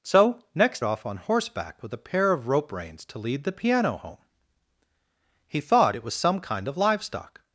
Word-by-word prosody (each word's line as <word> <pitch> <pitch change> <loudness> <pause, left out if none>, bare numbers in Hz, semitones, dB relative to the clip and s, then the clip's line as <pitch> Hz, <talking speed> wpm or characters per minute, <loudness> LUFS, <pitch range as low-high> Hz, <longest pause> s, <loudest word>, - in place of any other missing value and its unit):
So 215 +5 +5 0.2
next 215 +6 +3
off 110 0 -2
on 100 - -7
horseback 235 - -3
with - - -13
a - - -6
pair 190 +1 +1
of 130 -10 -3
rope 145 +3 0
reins 80 -4 -11
to - - -13
lead 125 +6 -5
the 190 - -2
piano 240 +4 +1
home. - - -16 1.3
He 150 - -3
thought 235 +11 +5
it 115 - -9
was 115 -2 -5
some 175 +3 +2
kind 110 - -6
of 140 - -7
livestock. 215 +2 -1
175 Hz, 190 wpm, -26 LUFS, -, 1.3 s, So